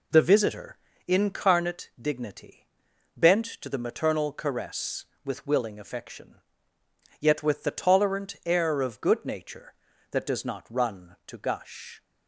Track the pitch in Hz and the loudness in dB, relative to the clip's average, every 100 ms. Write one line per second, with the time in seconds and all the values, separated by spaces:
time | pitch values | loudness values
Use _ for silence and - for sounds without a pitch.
0 | _ 156 139 208 196 104 82 - _ _ | _ 4 8 4 4 -2 -14 -18 _ _
1 | - 185 208 190 196 175 175 175 - - | 0 0 0 0 2 4 2 -6 -16 -6
2 | 131 123 113 - - - _ _ _ _ | -4 -4 -8 -10 -20 -20 _ _ _ _
3 | _ - 160 208 226 - 127 123 120 - | _ 4 4 4 0 -10 -6 -6 -6 -2
4 | 156 156 151 - 151 123 87 - - - | 0 0 -2 -2 -2 -2 -6 -8 -8 -10
5 | - _ 139 131 - 143 113 104 101 120 | -14 _ -6 -6 0 0 0 -10 -10 -10
6 | - - - - _ _ _ _ _ _ | -10 -18 -18 -20 _ _ _ _ _ _
7 | _ _ 147 151 151 143 147 - - 190 | _ _ 2 2 2 0 -2 0 4 4
8 | 202 196 196 - 170 175 165 147 131 113 | 4 -2 -6 -10 -2 0 2 0 -2 -2
9 | 170 220 139 101 - - - _ _ _ | 0 0 0 -8 -10 -16 -18 _ _ _
10 | _ 135 139 123 123 101 - 117 120 98 | _ -4 -2 -4 -4 -8 -6 -2 -2 -2
11 | 87 87 - 107 131 104 - - - - | -18 -20 -16 -6 -4 -4 -8 -16 -16 -18
12 | _ _ | _ _